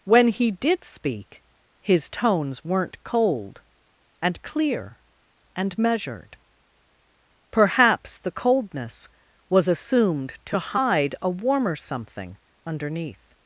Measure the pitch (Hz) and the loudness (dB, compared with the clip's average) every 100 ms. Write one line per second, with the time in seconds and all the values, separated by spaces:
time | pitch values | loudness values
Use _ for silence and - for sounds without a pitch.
0 | - 233 240 - 240 185 285 359 - - | 6 6 6 2 -2 0 0 0 -4 -6
1 | 147 110 - - _ _ _ _ - 175 | -4 -4 -10 -20 _ _ _ _ 2 2
2 | - - 233 180 143 131 165 190 165 - | 2 -2 0 0 -2 -6 -2 -2 -2 -8
3 | - 233 220 131 101 - _ _ _ _ | -4 0 2 0 -6 -16 _ _ _ _
4 | _ _ 180 175 - 302 302 180 95 - | _ _ -4 -4 -8 -4 -2 -2 -6 -16
5 | _ _ _ _ _ - 190 202 226 226 | _ _ _ _ _ -6 -4 0 0 0
6 | 143 104 - - _ _ _ _ _ _ | -4 -10 -16 -20 _ _ _ _ _ _
7 | _ _ _ _ _ 226 202 - 233 180 | _ _ _ _ _ 4 4 6 4 4
8 | - - - - 247 262 208 147 117 - | -6 -10 -10 -2 0 0 0 -8 -8 -12
9 | - _ _ _ _ 185 180 170 - 254 | -20 _ _ _ _ 2 4 0 2 2
10 | 208 151 131 - - 147 - 262 262 175 | 2 0 -6 -10 -6 -6 -2 -2 2 2
11 | 143 - 185 180 233 277 226 151 - 131 | 0 -2 -4 -2 0 0 0 -4 -6 -8
12 | 110 - 92 98 _ _ 165 156 147 165 | -8 -12 -12 -14 _ _ -8 -6 -6 -6
13 | 160 175 _ _ | -8 -12 _ _